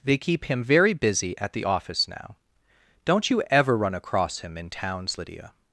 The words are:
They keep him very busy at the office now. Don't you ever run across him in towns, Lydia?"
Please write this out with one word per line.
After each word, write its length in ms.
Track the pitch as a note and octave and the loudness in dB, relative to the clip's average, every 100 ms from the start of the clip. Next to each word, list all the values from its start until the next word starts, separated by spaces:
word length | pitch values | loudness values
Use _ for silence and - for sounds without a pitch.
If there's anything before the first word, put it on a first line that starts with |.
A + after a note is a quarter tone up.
They 140 | C3+ C#3 | 2 0
keep 280 | - E3+ | 0 -2
him 180 | - B2+ | -2 -4
very 300 | A#2+ D3+ G3+ | 4 6 6
busy 440 | F3+ A2 F#2+ F2+ - | 4 0 0 -4 -6
at 160 | G2+ | -6
the 120 | A2+ | -4
office 420 | G#2 F2+ - F2 - | -2 -2 -2 -4 -4
now. 280 | - - - _ _ _ _ _ _ | -6 -16 -20 _ _ _ _ _ _
Don't 240 | - G3 - | 0 0 2
you 120 | A#3 - | 0 4
ever 280 | C#3 C3+ A2+ | 4 4 2
run 180 | G2+ | 0
across 440 | F2+ - G2+ F2 - | -4 -2 0 0 -4
him 180 | F2 E2 | -10 -12
in 120 | E2+ | -12
towns, 500 | - F#2+ F#2 F#2 - | -8 -6 -6 -8 -8
Lydia?" 360 | F2 E2+ F2+ _ _ | -10 -12 -18 _ _